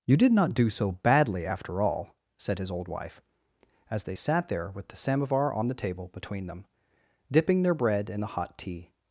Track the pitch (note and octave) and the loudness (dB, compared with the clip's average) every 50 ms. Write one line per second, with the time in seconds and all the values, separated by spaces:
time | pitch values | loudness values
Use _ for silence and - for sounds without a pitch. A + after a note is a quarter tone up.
0 | _ - C3 D#3 A#3+ C4 A#3 G#3 F3+ - A#2+ - A#2+ A2 - - G#2+ G2 F#2 F#2 | _ 4 6 6 6 6 6 6 4 4 4 2 2 2 2 0 -2 -2 -2 2
1 | - A#2+ C3 D3 D3+ B2 F#2 F2+ E2 E2+ F#2+ - - - F2+ F#2 G#2 F#2 D2+ - | 4 4 6 6 4 2 0 -2 -2 -4 -4 -6 -6 -6 -2 0 0 0 0 -2
2 | - - _ _ _ _ _ - - - G2+ F2+ F#2+ F#2 F#2 F2 F2+ E2+ E2 - | -6 -10 _ _ _ _ _ -6 -2 -2 -2 -2 -2 -6 -6 -6 -6 -6 -8 -8
3 | - - - - _ _ _ _ _ _ _ _ - _ _ _ _ _ A2+ G#2+ | -10 -12 -14 -18 _ _ _ _ _ _ _ _ -20 _ _ _ _ _ -6 -6
4 | - - F#2+ - - - D#3 F3 F3 - G2+ E2+ E2+ G2+ F#2+ G2 - - - - | -4 -6 -6 -4 -2 0 0 0 0 -2 -4 -4 -4 -6 -8 -12 -12 -10 -8 -4
5 | - C#3 C3+ C#3 C#3 C3 C#3 C3+ C#3+ D3 - A2 A2 B2 C3 - - G2 F2+ F2 | -2 0 0 0 0 0 0 0 0 0 0 0 -2 -2 -2 -2 -4 -4 -4 -6
6 | F2+ F2+ - F#2+ - - G2+ G2 F#2+ F2+ D#2+ F2+ G2 _ _ _ _ _ _ _ | -10 -12 -12 -14 -10 -8 -8 -8 -6 -8 -10 -12 -16 _ _ _ _ _ _ _
7 | _ _ _ _ _ _ B2+ D#3 D#3+ - F#3 F#3 F3+ F3+ E3+ D3 B2 A2+ G#2 G2+ | _ _ _ _ _ _ 2 2 4 4 2 2 2 2 2 2 2 2 2 2
8 | G2+ G2 G2+ G#2 G#2+ G#2 - F2+ F2 - _ - - F#2+ F2 E2+ E2+ _ _ _ | -2 -4 -4 -4 -4 -4 -4 -4 -6 -6 _ -12 -10 -8 -8 -10 -12 _ _ _
9 | _ _ | _ _